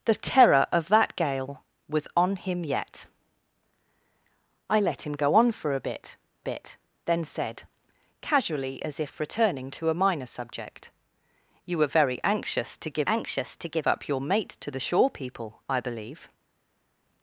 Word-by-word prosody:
The 225 - +4
terror 250 - +7
of 170 -2 +1
that 220 +3 +5
gale 140 -4 -3 0.2
was 155 0 -1
on 180 +3 +4
him 180 -2 -4
yet. 145 -4 -2 1.6
I 215 - +4
let 200 - 0
him 150 - -4
go 145 0 +2
on 235 +2 +7
for 150 -9 -3
a 135 - 0
bit - - -7 0.2
bit, - - -7 0.3
then 170 0 +1
said, 155 - -5 0.6
casually 150 - 0
as 150 -2 -5
if 155 -1 -6
returning 155 - 0
to 160 +3 -1
a - - +1
minor 175 -6 +1
subject: 120 -1 -9 0.7
"You 175 -2 -3
were 155 - +5
very 140 -3 +3
anxious - - 0
to - - -4
give - - -1
anxious - - -1
to - - -6
give - - -2
up - - +1
your 140 -2 -1
mate 190 +9 0
to - - -4
the 135 -1 -6
shore 180 - +3
people, 125 - -10
I 130 -2 +1
believe?" 120 +5 -9
155 Hz, 160 wpm, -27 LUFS, 135-180 Hz, 1.6 s, terror